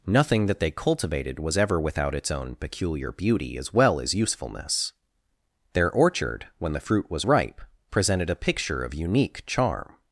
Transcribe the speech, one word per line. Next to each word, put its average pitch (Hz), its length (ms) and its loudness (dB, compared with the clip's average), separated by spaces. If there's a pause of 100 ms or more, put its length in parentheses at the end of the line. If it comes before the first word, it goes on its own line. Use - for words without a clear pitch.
Nothing 110 420 4
that 98 120 0
they 80 120 0
cultivated 73 680 -2
was 80 180 -2
ever 98 220 2
without 76 360 -2
its 71 160 -4
own 64 240 -6
peculiar 73 560 -6
beauty 80 460 -2
as 67 160 -10
well 104 260 6
as 64 140 -4
usefulness. - 800 -2 (800)
Their 87 160 4
orchard, 95 580 0 (120)
when 80 140 -2
the 73 60 -2
fruit - 300 0
was 80 160 -4
ripe, 104 380 2 (300)
presented 92 400 2
a 87 60 0
picture - 460 -2
of 65 120 -6
unique 90 520 0
charm. - 520 -2 (140)